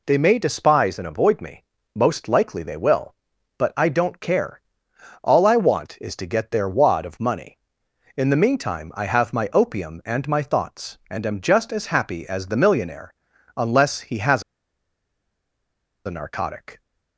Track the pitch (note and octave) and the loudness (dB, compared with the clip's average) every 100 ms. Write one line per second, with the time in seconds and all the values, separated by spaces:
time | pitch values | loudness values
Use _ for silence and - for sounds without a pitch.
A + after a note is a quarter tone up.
0 | - C#3 E3 A#3 D#3+ - D#3+ D3+ G#2 F2+ | 2 2 4 2 0 0 4 4 2 -2
1 | E2+ D#2+ F3+ G#3 E2 - _ _ _ G#2 | -10 0 0 0 -8 -16 _ _ _ 0
2 | B2+ - - B2+ A3+ F2+ D#2 D#2 A2+ A2+ | 0 0 0 0 0 -6 -8 -4 0 0
3 | - _ _ _ _ _ C3 - D#3+ D3 | -2 _ _ _ _ _ -4 0 -2 0
4 | F3 - - F3 F#2 - _ _ _ _ | -4 -6 -4 -4 -4 -12 _ _ _ _
5 | - - - D3 G3+ A#3 E3+ F#2+ D2+ - | -20 -8 2 4 6 4 4 2 -4 -12
6 | - - F2+ G#2+ A2 A2+ G2 F#2+ C#3+ E2 | -12 -10 -4 -4 -2 -2 -2 2 4 2
7 | - - A#2 F#2+ - _ _ _ _ _ | -4 -4 -4 -4 -10 _ _ _ _ _
8 | _ - C3+ C#3 A3 C#4 - E2 D#2 - | _ -2 2 4 2 0 -4 -8 -10 -8
9 | G2+ A#2+ A#2 A#2+ A2 F#3+ A#3 G#2 D#2+ E2 | 0 0 0 -2 0 0 0 -4 -8 -12
10 | - B2 C#3 D3+ D3 B2 F2 - - - | -6 -6 -2 -4 0 -2 -2 -12 -18 -20
11 | _ G2+ G#2+ G2+ F#2+ G#3 A3 A3 - D3+ | _ -8 -6 -4 2 2 2 -8 -2 -2
12 | - F2 - F#2+ F#2 G#2+ G3 D#3 E2+ D2 | -2 -8 -6 -8 -4 2 4 2 -2 -10
13 | E2 _ _ _ _ - A#2 B2 C#3+ - | -18 _ _ _ _ -6 2 4 2 0
14 | - A2+ A#2+ B2+ - _ _ _ _ _ | -8 -4 0 0 -2 _ _ _ _ _
15 | _ _ _ _ _ _ _ _ _ _ | _ _ _ _ _ _ _ _ _ _
16 | G2 E2+ C#2+ - E2 - - - _ _ | -12 -10 -12 -8 -8 -8 -18 -20 _ _
17 | _ | _